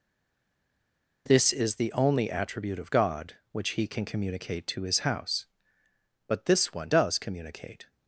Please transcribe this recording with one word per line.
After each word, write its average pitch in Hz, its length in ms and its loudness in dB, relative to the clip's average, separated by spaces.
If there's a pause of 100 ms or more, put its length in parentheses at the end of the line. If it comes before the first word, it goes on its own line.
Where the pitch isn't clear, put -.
(1300)
This - 260 8
is 117 220 -2
the 113 160 -2
only 131 400 2
attribute 98 480 -4
of 85 100 -12
God 82 460 2 (160)
which 104 200 -4
He 110 180 -2
can 107 160 -4
communicate 92 640 -4
to 95 140 -6
His 92 180 0
house; - 460 -4 (800)
but 107 160 0
this - 280 2
one 82 200 -4
Does 131 300 2
communicate. - 720 -10 (200)